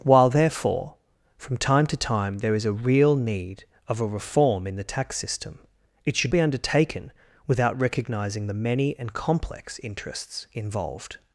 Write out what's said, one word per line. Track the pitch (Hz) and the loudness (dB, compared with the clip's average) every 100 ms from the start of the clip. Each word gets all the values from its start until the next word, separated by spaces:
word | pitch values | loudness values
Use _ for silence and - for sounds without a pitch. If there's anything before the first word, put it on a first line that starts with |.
While, | 135 131 127 | 8 8 8
therefore, | 143 160 - 107 87 147 - _ _ _ _ | 6 2 2 -2 -2 -6 -16 _ _ _ _
from | - 123 | -6 -4
time | - 139 151 | 2 4 4
to | 143 | -2
time | - 110 98 98 | -2 -2 -2 -4
there | 110 | -2
is | 107 | 0
a | 107 | 0
real | 104 123 131 147 | 0 2 6 6
need | 143 113 98 90 95 _ _ - | 4 0 -4 -6 -14 _ _ -8
of | 113 | -4
a | 110 | -4
reform | 104 - 147 143 98 | -4 -2 2 4 2
in | 95 | -4
the | 95 | -8
tax | 98 - 131 - | -6 -6 -6 -8
system, | - - - - _ _ _ _ - | -8 -8 -10 -16 _ _ _ _ -4
it | |
should | - - | -2 2
be | 175 | 2
undertaken | 156 131 - 143 160 - - _ _ _ - | 2 0 0 2 2 -2 -12 _ _ _ -2
without | 123 120 131 | 2 2 2
recognizing | 127 - 117 110 101 107 104 | -2 -2 -4 -4 -4 -4 -4
the | |
many | 104 113 127 139 - | -2 0 0 0 -2
and | 117 | -8
complex | - - 160 - - - - | -4 0 0 0 -10 -14 -12
interests | 117 98 - - - - - | -10 -10 -10 -10 -10 -14 -10
involved. | 117 107 101 80 65 - - _ | -8 -6 -4 -4 -8 -14 -18 _